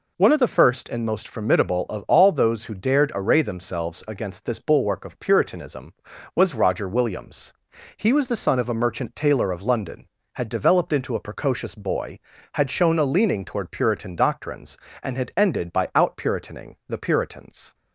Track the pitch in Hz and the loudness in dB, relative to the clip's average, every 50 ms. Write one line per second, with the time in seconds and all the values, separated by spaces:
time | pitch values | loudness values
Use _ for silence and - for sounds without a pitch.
0 | _ _ _ - 175 247 302 269 247 - - - 156 123 123 - - - 139 120 | _ _ _ 4 4 4 6 4 2 2 4 6 6 6 4 0 -8 -6 -4 -2
1 | 113 110 110 104 - - - 117 104 113 160 160 113 87 90 90 - - 107 107 | -2 -2 -2 -4 -6 -10 -8 -6 0 2 2 2 2 2 0 -2 -2 -2 -6 -8
2 | - - 117 156 185 202 165 143 120 113 117 110 - - 107 95 - 127 135 139 | 0 2 4 6 6 4 4 4 2 2 2 -2 -6 -10 -10 -4 0 2 2 2
3 | 147 139 - 98 95 104 127 160 135 107 92 90 - - 92 85 82 85 82 - | 2 2 0 -4 0 2 2 2 2 0 -4 -6 -6 -4 -4 -2 -2 -4 -6 -8
4 | - - 107 - 113 98 92 - _ - 117 - _ - 151 143 113 101 98 - | -10 -10 -8 -6 -6 -8 -8 -8 _ -6 -6 -4 _ 2 2 4 4 0 -2 -2
5 | - 92 - _ - - 196 185 - - - 87 73 71 - 67 65 82 _ _ | -6 -14 -14 _ 0 2 2 2 2 0 -6 -10 -10 -10 -10 -12 -12 -14 _ _
6 | _ - - - - - _ - 190 175 139 113 104 92 92 95 104 92 95 123 | _ -20 -20 -18 -20 -4 _ 2 2 2 4 2 2 2 2 0 -4 0 0 0
7 | 123 113 90 65 57 - - - - - _ _ _ _ _ - - - - _ | 0 0 -2 -6 -10 -12 -16 -16 -16 -16 _ _ _ _ _ -20 -20 -20 -14 _
8 | - 220 262 294 269 - 247 - - 156 135 127 117 120 117 113 120 120 110 - | 0 2 2 2 2 0 -2 0 2 2 2 2 0 0 0 0 0 0 0 -2
9 | 127 - _ - - 147 143 127 107 95 90 87 95 110 123 113 98 80 - - | -8 -8 _ 0 2 2 4 4 2 0 -2 -2 0 0 0 0 -2 -6 -10 -14
10 | - _ _ _ _ _ _ - 123 110 120 107 98 156 185 180 165 _ 156 135 | -16 _ _ _ _ _ _ -6 -6 -4 -4 2 2 4 4 4 2 _ -2 -2
11 | 127 - 120 104 _ - 104 - - 139 127 - - 107 - 113 98 98 87 62 | 0 -2 -4 -4 _ -6 -8 -2 -2 -2 0 0 -4 -8 -10 -6 -4 -2 -2 -2
12 | 52 64 87 - _ _ - - - _ - - 147 135 - - 185 165 165 165 | -4 -6 -10 -16 _ _ -20 -20 -20 _ -2 -2 -2 0 2 0 2 2 4 2
13 | 147 135 139 185 226 185 117 98 95 - - 104 95 - - - 131 113 107 - | 2 2 2 2 2 2 0 -2 -4 -6 -6 -6 -6 -6 -4 0 0 0 0 0
14 | - 98 87 - 127 143 143 _ - - 65 52 - - - _ - - - - | -4 -10 0 0 0 0 0 _ -8 -10 -10 -10 -12 -16 -16 _ -18 -20 -20 -10
15 | - 135 120 131 127 - _ - 208 196 127 98 87 87 - 92 92 - _ 147 | -8 -6 -4 -4 -4 -2 _ 2 2 2 2 -2 -4 -2 -2 -2 -2 0 _ 2
16 | 175 - _ - - 135 101 90 - - 80 64 53 55 - _ _ - 113 101 | 2 2 _ -4 -2 -2 -2 -2 -4 -8 -14 -12 -12 -14 -18 _ _ -10 -8 -6
17 | - - 160 123 87 - - - - - - - - - _ _ _ _ | -2 0 0 0 0 -2 -8 -16 -16 -16 -14 -14 -14 -14 _ _ _ _